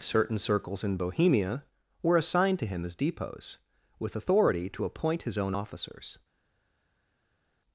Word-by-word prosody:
Certain 110 0 +1
circles 100 -2 0
in 100 -2 -1
Bohemia 110 - +2 0.4
were 170 0 +5
assigned 180 +4 +3
to 160 - -3
him 90 -5 -4
as 85 0 -9
depots, - - -4 0.4
with - - -6
authority 105 - +3
to - - -4
appoint 160 +1 -2
his - - -4
own 95 -1 -1
officers. 100 +2 -6
110 Hz, 130 wpm, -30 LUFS, -, 0.4 s, were